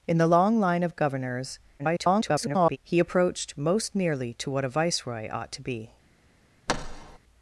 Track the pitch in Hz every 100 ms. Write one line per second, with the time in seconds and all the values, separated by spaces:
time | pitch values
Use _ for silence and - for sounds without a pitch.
0 | - 165 165 170 196 226 185 175 175 -
1 | 151 135 127 123 135 - - _ 147 170
2 | 175 202 - 147 - 185 170 135 - 165
3 | 170 185 180 - - - 147 208 - 196
4 | 175 139 120 117 - 135 135 139 170 -
5 | 127 113 110 113 - - 135 117 110 _
6 | _ _ _ _ _ _ - - - -
7 | - - _ _